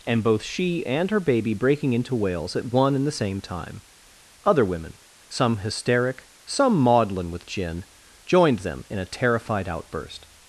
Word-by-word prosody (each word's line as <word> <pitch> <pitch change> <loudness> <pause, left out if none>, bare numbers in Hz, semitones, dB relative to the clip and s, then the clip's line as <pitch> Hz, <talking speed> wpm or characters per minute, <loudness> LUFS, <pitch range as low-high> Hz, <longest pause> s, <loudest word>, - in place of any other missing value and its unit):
And 115 -4 +1
both 110 -1 +3
she 175 +8 -2
and 165 - -1
her 215 - +3
baby 115 - +1
breaking 135 +4 +1
into 125 +2 -1
wails 90 -5 -3
at - - -3
one 130 +3 +3
and 135 0 0
the 150 - 0
same 105 -9 -3
time, 90 -6 -11 0.6
other - - +5
women, 85 -3 -5 0.3
some 115 -4 +1
hysteric, 120 +5 -1 0.2
some 255 - +3
maudlin 105 -8 +3
with 85 0 -11
gin, 85 -1 -6 0.4
joined 170 - +5
them 90 -9 -8
in 105 - -7
a 95 - -4
terrified 115 -2 -1
outburst. - - -9
115 Hz, 165 wpm, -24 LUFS, 95-135 Hz, 0.6 s, other